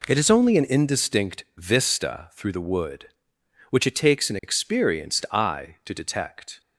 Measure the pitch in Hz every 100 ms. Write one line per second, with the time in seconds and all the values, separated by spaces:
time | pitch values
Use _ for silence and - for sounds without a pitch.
0 | - 139 151 226 247 202 139 139 147 135
1 | - 104 98 - - - 85 123 - -
2 | 69 - 85 - 104 92 85 92 78 67
3 | - _ _ _ _ _ _ 135 135 -
4 | 151 139 - 101 - - - 233 156 80
5 | 76 - - 104 107 73 73 - - 98
6 | 80 - 78 - - - _